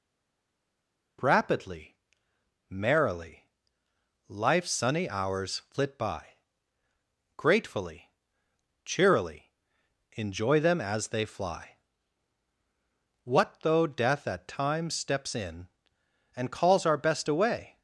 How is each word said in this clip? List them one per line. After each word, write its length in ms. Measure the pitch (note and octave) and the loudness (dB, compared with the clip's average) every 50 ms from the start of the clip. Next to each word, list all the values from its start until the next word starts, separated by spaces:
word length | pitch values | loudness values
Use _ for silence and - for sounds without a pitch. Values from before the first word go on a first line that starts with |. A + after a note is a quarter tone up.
| _ _ _ _ _ _ _ _ _ _ _ _ _ _ _ _ _ _ _ _ _ _ _ - | _ _ _ _ _ _ _ _ _ _ _ _ _ _ _ _ _ _ _ _ _ _ _ -2
Rapidly, 760 | - C3 E3 G#3 A3+ - D#3+ - - F#2+ F2 D#2+ D2+ - _ _ _ _ _ _ _ _ _ _ _ _ _ _ _ _ | 2 4 4 4 4 2 -2 -2 -2 -10 -12 -12 -14 -20 _ _ _ _ _ _ _ _ _ _ _ _ _ _ _ _
merrily, 800 | F#2+ F#2+ G2+ A#2 D3 D#3+ D3 A2 F2+ E2+ E2 E2 - - _ _ _ _ _ _ _ _ _ _ _ _ _ _ _ _ _ _ | -8 -2 2 2 4 4 4 2 0 -4 -8 -14 -18 -20 _ _ _ _ _ _ _ _ _ _ _ _ _ _ _ _ _ _
Life's 420 | G2+ G2+ A2 B2+ D#3 F3+ E3+ - | -8 0 0 2 2 2 0 -2
sunny 380 | - - A#2+ B2 C#3+ E3 F#3 D3 | -4 -2 0 0 0 0 -4 -4
hours 520 | G#2 G2 F#2+ F#2+ F#2+ F#2+ F#2+ F2+ - - _ _ | -4 -4 -2 -2 -2 -2 -4 -6 -8 -10 _ _
flit 280 | _ - C#3 C#3 C#3 | _ -2 -2 -2 -2
by, 280 | - A#2 G#2 E2+ D2+ - - _ _ _ _ _ _ _ _ _ _ _ _ _ _ _ _ _ _ _ _ _ | -4 -4 -4 -4 -6 -10 -18 _ _ _ _ _ _ _ _ _ _ _ _ _ _ _ _ _ _ _ _ _
Gratefully, 760 | - - D3 F#3+ A3+ A3 - - A2 F#2 E2+ D#2+ - - _ _ _ _ _ _ _ _ _ _ _ _ _ _ _ _ | 0 2 4 4 4 0 -4 -6 -6 -6 -6 -12 -16 -20 _ _ _ _ _ _ _ _ _ _ _ _ _ _ _ _
cheerily 680 | - - - F#3 G3+ E3 A#2 F#2 E2 D#2+ - _ _ _ _ _ _ _ _ _ _ _ _ _ _ _ | -8 0 4 4 4 4 4 2 -2 -10 -14 _ _ _ _ _ _ _ _ _ _ _ _ _ _ _
Enjoy 460 | - G#2+ G2+ F#2 G2+ A2 A#2+ D3+ D#3 | -6 -6 -6 -4 -2 0 2 2 4
them 200 | D3 E3+ F3 E3+ | 4 2 0 0
as 280 | A2 G2 G#2 A2 G2+ | -2 -2 -4 -4 -4
they 180 | - - A2+ A2 | -4 -4 -4 -4
fly! 500 | - - - G2+ F2 D#2+ - - - _ _ _ _ _ _ _ _ _ _ _ _ _ _ _ _ _ _ _ _ _ _ _ _ _ _ _ _ _ _ _ | -4 -6 -6 -6 -6 -6 -8 -12 -18 _ _ _ _ _ _ _ _ _ _ _ _ _ _ _ _ _ _ _ _ _ _ _ _ _ _ _ _ _ _ _
What 320 | B2 B2 D#3 G#3+ - _ _ | 2 4 4 4 2 _ _
though 240 | - D#3+ D#3+ E3 E3 | 0 2 4 4 2
Death 420 | D#3+ C3 - A2+ B2 C#3+ C#3+ - | 0 0 2 2 2 2 2 -2
at 200 | A#2+ F#2+ F2 _ | -6 -6 -6 _
times 460 | - - - C#3 C#3+ D3+ D#3+ E3+ D#3+ - | -12 -6 -2 -2 -2 0 -2 -4 -6 -6
steps 420 | - - - C#3 C3+ - - - | -8 -4 -2 -4 -4 -4 -6 -6
in, 320 | B2 G#2+ E2+ D#2+ F2 F2+ - _ _ _ _ _ _ _ _ _ _ _ _ _ | -6 -6 -6 -10 -12 -16 -18 _ _ _ _ _ _ _ _ _ _ _ _ _
And 140 | B2 B2+ A#2+ | -6 -6 -6
calls 340 | - - F3 F3 G3 F#3 - | -2 2 4 4 4 4 4
our 120 | E3+ D3+ | 2 0
Best 300 | C3+ B2+ D#3+ D#3 - - | 2 0 -2 -2 0 -2
away? 480 | - D3 D#3 G3+ A#3 F#3+ G2+ F#2+ - _ _ | -2 0 2 2 0 0 -4 -8 -16 _ _